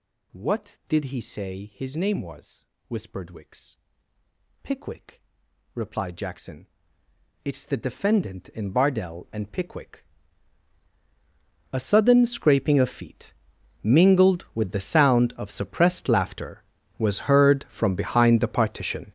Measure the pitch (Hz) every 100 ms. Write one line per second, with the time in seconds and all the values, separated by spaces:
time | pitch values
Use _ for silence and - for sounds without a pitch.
0 | _ _ _ 92 117 214 - _ _ 156
1 | 135 127 - - 98 95 104 _ 135 147
2 | 196 190 87 76 - - _ _ _ 113
3 | - 104 87 87 76 - - - _ _
4 | _ _ _ _ _ _ - 262 - 90
5 | - _ _ _ _ _ _ - 104 -
6 | 92 87 95 - - 76 92 _ _ _
7 | _ _ _ _ 143 - - 127 131 -
8 | 202 214 107 92 - - 101 110 139 117
9 | 87 85 - 107 104 - 180 87 69 -
10 | _ _ _ _ _ _ _ _ _ _
11 | _ _ _ _ _ _ _ 131 - 208
12 | 214 247 240 - 156 139 151 147 127 -
13 | 82 - - _ _ _ _ _ 101 143
14 | 185 180 185 180 - - 101 101 - 160
15 | 143 123 123 - 107 - - - 175 -
16 | - 107 90 - 71 - _ _ _ _
17 | 107 104 - 139 143 143 - - 104 92
18 | - 120 117 117 117 - 110 - - 87
19 | -